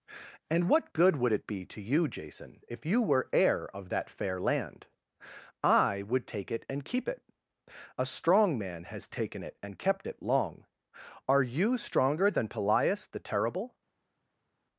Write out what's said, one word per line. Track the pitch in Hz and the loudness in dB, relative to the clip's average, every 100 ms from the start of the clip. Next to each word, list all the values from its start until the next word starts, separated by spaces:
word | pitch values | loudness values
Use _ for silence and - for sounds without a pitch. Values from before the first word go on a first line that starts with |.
| _ - - - _ | _ -18 -18 -20 _
"And | 165 175 | 0 4
what | 294 - | 2 2
good | - 180 147 | 4 4 6
would | 120 | 2
it | 104 | 2
be | - 101 92 | 0 -6 -6
to | - | -10
you, | 101 147 156 | 0 0 0
Jason, | 95 78 - 67 - - | -4 -10 -12 -16 -16 -12
if | 117 151 | -8 -2
you | 226 | 0
were | 202 131 - | 2 2 2
heir | 147 180 95 80 | 2 4 2 -4
of | 101 92 | -10 -4
that | 101 - | -4 -4
fair | - 101 92 | -4 -4 0
land?" | 101 143 87 - - _ _ _ - - - _ | 0 -2 -4 -12 -20 _ _ _ -20 -20 -20 _
"I | 156 220 127 101 | 2 4 2 0
would | 101 127 | 0 -2
take | - 107 98 | 0 -6 -4
it | 113 - | -6 -4
and | 139 | -6
keep | 139 247 - | -2 -4 -2
it." | - _ _ _ _ - - - - | -6 _ _ _ _ -20 -20 -12 -4
"A | 127 | -4
strong | - - 196 202 127 | -2 2 4 4 2
man | 95 87 | -4 -6
has | 85 107 - | -8 -10 -8
taken | - 110 101 | -4 -4 -4
it | 82 _ | -10 _
and | 101 98 | -12 -2
kept | 190 190 101 | 0 0 -4
it | - | -6
long. | 104 131 92 80 _ _ _ - - - - | 0 0 0 -6 _ _ _ -20 -20 -8 0
Are | 139 | 2
you | 131 127 214 254 | 2 0 0 0
stronger | - 151 131 156 196 | 0 2 2 2 2
than | 156 110 | 2 -2
Pelias | 117 101 113 147 202 - | -2 2 4 2 -2 -6
the | 98 | -10
terrible?" | - 107 113 156 254 _ _ _ _ _ _ _ _ _ _ | -2 0 0 -2 -8 _ _ _ _ _ _ _ _ _ _